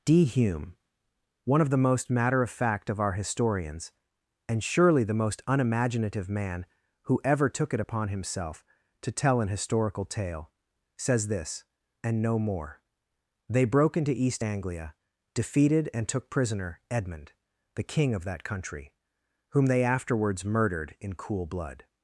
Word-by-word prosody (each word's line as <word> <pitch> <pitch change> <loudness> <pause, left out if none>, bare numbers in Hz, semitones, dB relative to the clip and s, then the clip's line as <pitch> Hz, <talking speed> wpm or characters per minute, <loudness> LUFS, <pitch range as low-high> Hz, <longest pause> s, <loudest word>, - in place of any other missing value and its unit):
D. 165 +3 +7
Hume, 95 - 0 0.7
one 140 +6 +5
of 160 - +3
the 140 - +3
most 130 -1 +3
matter 125 +1 +3
of 125 - 0
fact 115 -2 -1
of 110 -2 -2
our 105 -1 +2
historians, 95 -5 -2 0.6
and 110 -2 -1
surely 170 - +6
the 110 0 -2
most 110 -2 -1
unimaginative 115 -5 0
man 95 -4 -4 0.4
who 130 -2 +1
ever 145 +1 +4
took 150 +1 -3
it 125 - +1
upon 110 0 -3
himself 95 -4 -6 0.4
to - - -5
tell 130 -4 +3
an 105 - -1
historical 105 0 -1
tale, 85 -6 -7 0.5
says 115 -5 +1
this 95 -8 -5 0.4
and 115 -1 0
no 115 0 +1
more: 95 -9 -5 0.7
"They 130 +3 +4
broke 145 +8 +4
into 150 -4 +1
East 125 -2 0
Anglia, 90 -7 -6 0.4
defeated 145 +6 +3
and 115 -2 -3
took 130 0 -2
prisoner 100 - -2
Edmund, 90 -11 -5 0.5
the - - -4
king 145 -7 +1
of 95 -5 -5
that 90 -4 -7
country, 85 -9 -8 0.6
whom 140 -1 +4
they 125 -1 +4
afterwards 110 -6 0
murdered 100 -8 0
in 100 -2 -9
cool 95 -1 -5
blood." 85 -5 -9
110 Hz, 155 wpm, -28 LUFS, 95-125 Hz, 0.7 s, D